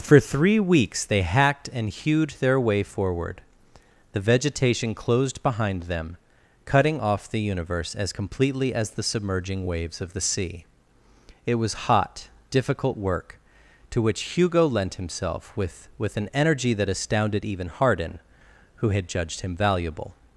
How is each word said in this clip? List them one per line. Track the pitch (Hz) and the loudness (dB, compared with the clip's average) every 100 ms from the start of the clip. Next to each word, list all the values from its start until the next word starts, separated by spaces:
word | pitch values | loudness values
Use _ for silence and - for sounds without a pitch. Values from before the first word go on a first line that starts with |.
For | - 147 | 8 8
three | - 139 180 220 | 8 0 2 2
weeks | 185 170 104 - | 4 4 4 -2
they | - 104 | 0 0
hacked | 85 110 139 143 147 | 4 4 4 2 -8
and | 127 107 | -4 -4
hewed | - 156 156 156 - | -4 0 0 0 0
their | 131 135 | 2 4
way | 117 101 | 4 2
forward; | 98 - 95 85 85 92 _ _ _ - _ _ _ | 0 -2 -2 -2 -6 -10 _ _ _ -20 _ _ _
the | 107 | -2
vegetation | 98 123 143 - 127 117 113 | 2 2 2 0 0 2 -2
closed | 104 - 120 135 - | -4 0 2 0 -2
behind | 143 110 107 95 | -4 0 -2 -2
them, | 85 85 80 87 _ _ _ _ | -4 -4 -4 -12 _ _ _ _
cutting | - 139 147 156 | 2 4 4 0
off | 107 101 - | 0 0 -2
the | 113 | -4
universe | 104 92 85 87 82 | -2 -4 -4 -4 -4
as | - 98 | -6 -6
completely | - 98 - 135 131 131 | -4 -8 0 0 0 -2
as | 113 110 | -2 -4
the | - | -4
submerging | - 113 101 95 92 95 92 | -4 -4 -2 -4 -4 -6 -4
waves | 82 82 - | -4 -6 -8
of | 90 | -8
the | 95 | -6
sea. | - - 87 85 - _ _ _ _ _ - - - | -4 -4 -6 -8 -18 _ _ _ _ _ -20 -10 -2
It | 117 | 0
was | 113 - - | -2 -4 2
hot, | 110 - - - - _ | 2 2 -8 -20 -20 _
difficult | 131 123 135 131 110 | -2 0 -2 -2 -2
work, | 95 85 - - _ _ - _ - | -2 -2 -4 -20 _ _ -20 _ -4
to | 123 | 0
which | 110 101 - - | 0 0 -4 2
Hugo | 180 170 165 | 2 4 2
lent | 110 95 | 2 -2
himself | - 87 - 87 82 - - | -6 -10 -6 -4 -4 -8 -4
with | 92 - - - | -4 -6 -20 -6
with | 107 | -4
an | - 104 | -4 -4
energy | 139 151 143 123 | 0 2 2 0
that | 104 98 | 0 0
astounded | 92 - 110 107 101 | -2 -2 0 0 -2
even | 107 92 87 | -4 -6 -8
Hardin, | - 131 90 82 85 _ - - - _ | 0 2 2 -4 -10 _ -20 -20 -20 _
who | - 113 | -4 0
had | 98 90 | 0 -2
judged | 95 82 - | -4 -4 -6
him | 95 87 | -8 -2
valuable. | 104 92 85 78 - - _ | 0 0 -2 -6 -14 -16 _